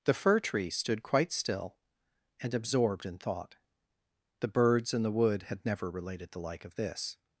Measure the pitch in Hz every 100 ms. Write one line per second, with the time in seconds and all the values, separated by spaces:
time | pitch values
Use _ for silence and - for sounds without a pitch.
0 | - 131 196 214 - 107 90 - - 110
1 | - 135 170 - - 95 90 _ _ _
2 | _ _ _ _ 127 120 113 131 113 95
3 | 95 87 - 90 87 - _ _ _ _
4 | _ _ _ _ 117 123 120 120 117 120
5 | 110 107 113 101 - 110 113 104 92 90
6 | 90 90 87 90 85 85 98 - 101 -
7 | - - _ _